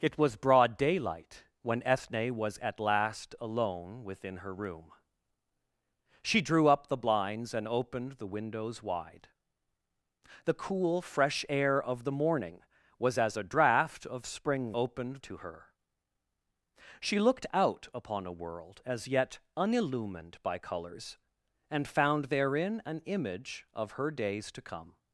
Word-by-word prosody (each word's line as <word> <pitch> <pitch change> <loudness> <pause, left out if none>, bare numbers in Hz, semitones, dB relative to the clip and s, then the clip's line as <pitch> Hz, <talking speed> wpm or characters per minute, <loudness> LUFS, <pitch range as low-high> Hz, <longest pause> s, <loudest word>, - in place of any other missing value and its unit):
It 155 -3 +1
was 150 -6 +4
broad 125 -2 +7
daylight 140 - -1 0.2
when 115 +1 -1
Ethne 125 -2 +1
was 110 -3 -3
at - - -5
last 105 0 +1
alone 110 -2 -3
within 95 -1 -10
her 95 +2 -10
room. 90 -5 -9 1.3
She 225 - +5
drew 160 -2 +5
up 145 0 +6
the 140 - -1
blinds 110 0 0
and 110 -2 -3
opened 125 +2 -3
the 120 -5 -11
windows 110 +2 -7
wide. 85 -2 -7 1.2
The 165 - +2
cool 180 -2 0
fresh 140 -3 +2
air 140 -1 +3
of 125 -1 -4
the 140 - -2
morning 140 - 0 0.3
was 125 +2 +1
as 110 -2 +2
a 105 - -2
draught 90 - +4
of 125 -1 -9
spring 135 -6 -2
opened 125 +2 -3
to 95 -8 -13
her. - - -15 1.3
She 210 - +1
looked 255 +5 +4
out 190 0 +2
upon 105 -5 -6
a 90 - -8
world 85 +3 -12
as 125 -2 -5
yet 130 -1 +1 0.2
unillumined 130 - -1
by - - -2
colours 85 -1 -9 0.5
and 145 -2 -1
found 145 -1 +3
therein 150 - +1
an 160 0 -7
image 135 - -5
of 110 -2 -4
her 140 +3 -2
days 105 -8 -4
to - - -12
come. 85 +1 -12
120 Hz, 145 wpm, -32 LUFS, 105-145 Hz, 1.3 s, broad